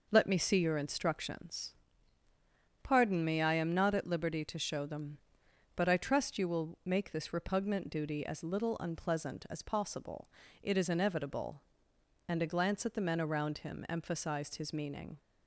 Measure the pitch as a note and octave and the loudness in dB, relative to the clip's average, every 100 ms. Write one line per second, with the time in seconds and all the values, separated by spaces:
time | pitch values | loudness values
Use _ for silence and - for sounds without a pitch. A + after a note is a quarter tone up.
0 | _ G3+ - F#3 - F#3+ E3 D3+ C#3+ - | _ 6 6 2 4 4 4 0 -2 0
1 | E3+ D#3 - - E3 - - - _ _ | 0 0 -6 -8 -10 -12 -12 -14 _ _
2 | _ _ _ _ _ _ _ _ - C4 | _ _ _ _ _ _ _ _ 4 6
3 | A#3 F3+ D#3+ D#3+ D#3 D#3+ D#3+ F3 G3+ G3+ | 6 4 2 4 4 4 4 4 4 2
4 | - E3+ E3 D#3+ D3+ D#3+ - D3+ D3 D3+ | 0 0 0 -2 -4 -6 -4 -2 -4 -4
5 | D3 D3 _ _ _ _ _ - F3 F3+ | -6 -10 _ _ _ _ _ -2 2 2
6 | - C#4 - - F3+ E3+ D#3+ - F3+ F#3 | 4 2 2 -2 0 0 -2 -6 0 0
7 | G3 D#3+ - E3+ - F#3+ G3 G3+ - D#3 | 0 -6 -4 -4 0 0 0 -2 -2 -4
8 | D3+ D3 - D#3 E3 G3 A3+ A3+ E3+ E3 | -2 -4 -4 -6 -4 -2 0 -2 -4 -4
9 | - E3 C#3 - - - - G#3+ - - | -2 -2 -2 -8 -10 -10 -4 -2 -2 -8
10 | - - - - - - - F#3+ F3+ E3+ | -8 -12 -12 -20 -20 -10 0 0 2 2
11 | G3+ E3+ C#3+ A#2+ A#1+ D3 _ _ _ _ | 2 0 -4 -4 -6 -8 _ _ _ _
12 | _ _ - E3+ D#3+ E3+ F#3 G3+ A3+ - | _ _ -4 -2 0 2 2 0 -2 -2
13 | F3+ E3 D#3 D#3 D3+ D3+ D3 - - E3+ | 0 0 0 0 -2 -4 -8 -8 -4 -6
14 | - E3 D#3+ D3 D3 - D3+ D#3 D3 C#3+ | -4 -4 -2 -4 -6 -6 -6 -4 -4 -6
15 | - D3+ _ _ | -10 -14 _ _